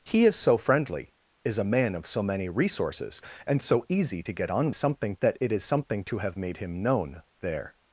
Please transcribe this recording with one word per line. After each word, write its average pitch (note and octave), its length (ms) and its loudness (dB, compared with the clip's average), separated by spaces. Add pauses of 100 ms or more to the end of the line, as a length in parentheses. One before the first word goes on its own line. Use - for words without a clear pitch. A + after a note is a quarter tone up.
He A3+ 220 4
is G#3+ 100 6
so A#2+ 220 4
friendly, B2+ 560 0 (320)
is A2 140 0
a G2+ 120 0
man A#2+ 220 2
of E2+ 140 -6
so G#2+ 160 -2
many G2 260 -2
resources, E2+ 720 -2 (240)
and C#3+ 160 0
so - 260 2
easy F#2 360 -2
to - 120 -8
get F2 160 -4
on B2+ 260 0
something, B2+ 440 -2
that A#2 220 4
it A#2 100 0
is G#2 120 0
something A#2+ 400 -2
to A2 160 -4
have G2 180 -4
made F2+ 200 -4
him F2+ 260 -6
known F2+ 400 0 (160)
there. D#2+ 340 -6 (180)